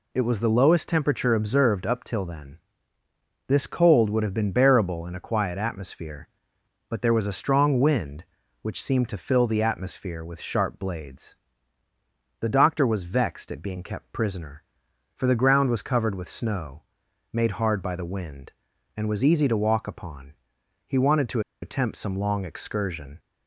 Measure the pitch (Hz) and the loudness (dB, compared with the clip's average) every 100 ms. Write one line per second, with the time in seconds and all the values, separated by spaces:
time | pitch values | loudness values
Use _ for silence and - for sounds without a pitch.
0 | _ 127 120 110 113 110 139 170 - 165 | _ -2 0 0 2 4 4 4 2 0
1 | 147 135 127 113 107 135 131 98 98 123 | 0 0 2 2 2 2 2 2 -2 -4
2 | - 110 90 80 69 85 _ _ _ _ | -2 -4 -4 -8 -12 -18 _ _ _ _
3 | _ _ _ _ - 139 - - 170 135 | _ _ _ _ 0 0 0 4 6 8
4 | 107 107 107 98 104 117 131 127 90 85 | 6 2 0 0 0 4 6 4 2 -4
5 | 87 87 - 110 95 90 110 - 95 - | -6 -10 -4 -2 -2 -2 -4 -4 -8 -6
6 | 78 71 - _ _ _ _ _ _ 110 | -10 -10 -16 _ _ _ _ _ _ -2
7 | 117 113 101 95 - 139 147 131 147 135 | 2 2 2 -2 2 4 4 4 4 2
8 | 73 76 - _ _ _ 110 - - 131 | -2 -10 -14 _ _ _ -6 -4 0 0
9 | 120 104 - 127 120 110 110 - 90 - | 0 -4 0 2 2 2 0 0 -6 -6
10 | 92 82 82 82 - 110 92 62 95 85 | -8 -8 -8 -10 -4 -2 -2 -4 -6 -6
11 | 71 67 - - _ _ _ _ _ _ | -8 -12 -14 -16 _ _ _ _ _ _
12 | _ _ _ _ 113 131 151 - 127 107 | _ _ _ _ 0 4 4 4 0 0
13 | 87 117 101 - - 71 95 92 87 95 | 0 0 0 -4 -10 -8 -6 -8 -8 -10
14 | _ - 107 92 76 71 _ _ _ _ | _ -4 -4 -4 -10 -14 _ _ _ _
15 | _ _ 127 120 131 139 135 117 - 123 | _ _ 0 2 4 4 2 -2 0 0
16 | 110 95 87 - 113 98 76 69 _ _ | 0 -4 -8 -4 -2 -2 -6 -12 _ _
17 | _ _ _ 117 117 101 110 104 92 87 | _ _ _ -2 0 0 0 0 -2 -4
18 | 87 98 82 69 67 _ _ _ _ - | -4 -6 -6 -10 -16 _ _ _ _ -6
19 | 107 104 135 160 143 110 107 110 - - | -2 2 4 4 2 2 2 0 -2 -10
20 | 85 69 69 - _ _ _ _ _ 131 | -12 -12 -16 -20 _ _ _ _ _ 0
21 | 135 156 127 117 - _ - - 123 - | 2 2 0 -2 -4 _ -8 -2 -2 -2
22 | 104 95 104 101 92 - - 107 98 82 | -4 -2 -2 -2 -4 -6 -4 -2 -2 -4
23 | 69 76 _ _ | -10 -16 _ _